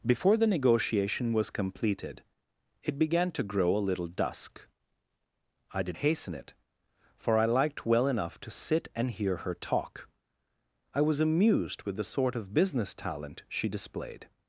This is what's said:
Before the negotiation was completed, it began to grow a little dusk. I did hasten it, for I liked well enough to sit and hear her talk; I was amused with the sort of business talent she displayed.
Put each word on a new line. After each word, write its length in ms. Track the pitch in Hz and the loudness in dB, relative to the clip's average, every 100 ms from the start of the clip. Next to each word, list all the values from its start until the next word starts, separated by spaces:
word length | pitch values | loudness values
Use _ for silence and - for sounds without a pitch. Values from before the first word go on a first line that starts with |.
Before 320 | 117 120 190 | 0 2 4
the 120 | 214 220 | 4 2
negotiation 840 | 175 127 117 - 107 101 - 117 | 4 4 4 4 0 0 -2 0
was 200 | 113 107 | 0 0
completed, 720 | - 95 - 113 98 76 - _ _ _ _ _ _ | -2 -4 -2 -2 -2 -6 -12 _ _ _ _ _ _
it 160 | - 139 | -6 0
began 320 | 156 165 180 | 0 2 0
to 120 | - | -2
grow 340 | 104 98 90 104 | -2 2 2 2
a 20 | |
little 280 | 98 90 85 | 0 -2 -4
dusk. 600 | 87 76 - - - - _ _ _ _ _ _ _ _ _ _ | -2 -2 -2 -10 -12 -20 _ _ _ _ _ _ _ _ _ _
I 120 | 95 | -4
did 140 | 90 | -4
hasten 400 | 82 147 160 - | 0 0 0 -4
it, 200 | 76 - _ _ _ _ _ _ _ | -8 -10 _ _ _ _ _ _ _
for 200 | - 110 | 0 2
I 80 | |
liked 400 | 113 123 151 - | 4 2 0 -2
well 220 | 113 113 139 | 2 4 4
enough 320 | 120 85 - | 0 -2 -8
to 120 | - | -8
sit 360 | - - 160 - | -6 0 -2 -2
and 160 | - 123 | -4 -4
hear 260 | 98 98 90 | -2 -2 -2
her 160 | 92 | -4
talk; 560 | 87 - 107 - - - _ _ _ _ _ _ _ _ | -6 -2 -2 -2 -14 -20 _ _ _ _ _ _ _ _
I 80 | 143 | 0
was 180 | 151 147 | 2 2
amused 640 | 156 160 220 151 85 - | 2 4 4 4 0 -4
with 140 | 104 98 | -6 -4
the 80 | |
sort 320 | 104 - 131 120 | -2 0 0 -2
of 160 | 98 | -2
business 400 | 113 185 139 101 | 0 2 0 -2
talent 500 | - 92 73 73 - - | -4 -6 -4 -8 -12 -10
she 180 | - 107 | -4 -4
displayed. 600 | 101 - 90 62 53 - _ | -4 -4 -6 -8 -10 -18 _